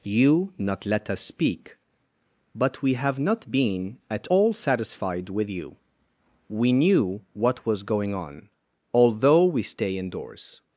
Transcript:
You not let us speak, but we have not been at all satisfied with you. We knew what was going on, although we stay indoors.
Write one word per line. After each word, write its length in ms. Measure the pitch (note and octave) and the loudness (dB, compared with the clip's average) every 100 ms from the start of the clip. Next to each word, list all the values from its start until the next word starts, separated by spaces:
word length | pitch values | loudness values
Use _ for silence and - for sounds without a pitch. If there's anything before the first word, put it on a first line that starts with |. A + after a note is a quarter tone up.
You 500 | G#2 G#2+ C3+ D#3+ F#3+ - | -2 4 4 4 0 -4
not 300 | G2 G2 G2+ | -2 -2 -2
let 240 | G#2+ - | -2 -2
us 100 | G2 | -6
speak, 560 | - - D3 - - - _ _ _ _ _ _ _ | -6 -2 -2 -2 -12 -20 _ _ _ _ _ _ _
but 260 | A2+ C3 - | -2 -2 0
we 140 | C3+ | -2
have 240 | B2 C#3 C3+ | 0 -2 0
not 320 | D#3 A3+ B2 | -2 -2 -2
been 480 | B2+ B2 F#2 F#2+ B2+ _ | 0 0 0 -6 -10 _
at 180 | G#2+ - | -8 0
all 260 | F#3 A3 | 2 2
satisfied 760 | G#3 D3 A#2+ G#2+ - F#2+ F2+ F#2 | 0 -2 0 -2 -4 -4 -4 -4
with 200 | G2 G#2 | -4 -2
you. 280 | F#2 C#2+ - _ _ _ _ _ _ _ | -4 -8 -14 _ _ _ _ _ _ _
We 240 | G#2+ A#2+ | 0 2
knew 480 | B2+ E3+ F#3 F#2+ G2+ _ | 4 4 2 0 -4 _
what 340 | G#2 A#2 B2+ | -2 -2 0
was 180 | A#2 G#2 | -2 -2
going 300 | G2+ G#2+ G2+ | 0 -2 -2
on, 360 | G2 D#2 C#2+ G#2 _ _ _ _ | -4 -8 -12 -20 _ _ _ _
although 500 | A#2+ A#2+ A2 C3+ D#3+ | 4 4 4 4 6
we 180 | F3+ C#3+ | 4 0
stay 360 | G2+ - G2+ F#2+ | -4 -4 -4 -4
indoors. 640 | F#2 F2 B1 G#1+ - - _ | -6 -8 -10 -12 -14 -16 _